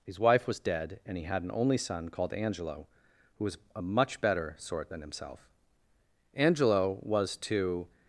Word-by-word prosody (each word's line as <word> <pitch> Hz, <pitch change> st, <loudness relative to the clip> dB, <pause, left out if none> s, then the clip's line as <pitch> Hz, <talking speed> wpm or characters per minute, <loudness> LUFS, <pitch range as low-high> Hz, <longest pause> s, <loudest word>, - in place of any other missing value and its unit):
His 95 Hz, -1 st, -13 dB
wife 120 Hz, +2 st, +7 dB
was -, -, -2 dB
dead, 80 Hz, 0 st, -3 dB
and 95 Hz, -3 st, -6 dB
he 85 Hz, -, -7 dB
had 95 Hz, +2 st, -3 dB
an 90 Hz, -, -6 dB
only 130 Hz, +3 st, +3 dB
son 85 Hz, -10 st, -4 dB
called 90 Hz, +2 st, -3 dB
Angelo, 90 Hz, -8 st, -4 dB, 0.5 s
who 105 Hz, -, -4 dB
was 100 Hz, -4 st, -4 dB, 0.2 s
a -, -, -7 dB
much 125 Hz, +9 st, +1 dB
better -, -, +1 dB
sort -, -, -7 dB
than 80 Hz, -, -10 dB
himself. 75 Hz, -1 st, -11 dB, 0.9 s
Angelo 110 Hz, -, +5 dB
was 105 Hz, -3 st, 0 dB
to 90 Hz, -4 st, -1 dB
95 Hz, 170 wpm, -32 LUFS, 90-115 Hz, 0.9 s, wife